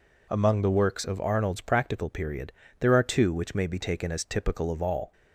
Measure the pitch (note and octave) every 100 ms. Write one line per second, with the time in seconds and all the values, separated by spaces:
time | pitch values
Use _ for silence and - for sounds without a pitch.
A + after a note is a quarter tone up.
0 | _ _ _ G#2+ G#2 G#2 G2+ G2 G2+ -
1 | - G2 - A2 G#2 F#2 - A#2+ B2 -
2 | D#2+ - D#2 C#2 C#2 _ - _ B2 B2+
3 | B2 - G2+ E2 F2 G2 F2+ F2+ - E2+
4 | F2 E2 - G#2+ - - E2 E2 F2 D2+
5 | - _ _